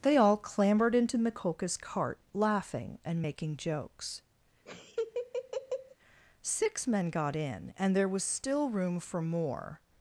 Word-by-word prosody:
They 280 +1 +6
all 210 -4 +9
clambered 210 +3 +4
into 240 +1 +4
Mikolka's 195 -7 0
cart, - - -3
laughing 210 0 0
and 165 +1 -1
making 155 -1 -4
jokes. 150 +2 -5 2.2
Six 430 -8 +1
men 195 -8 +2
got 155 -3 -1
in 150 -4 -5
and 190 +1 +3
there 195 0 +4
was 195 -1 0
still 280 +7 +1
room 180 -5 -1
for 175 +1 -5
more. 165 -3 -3
195 Hz, 125 wpm, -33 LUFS, 165-230 Hz, 2.2 s, all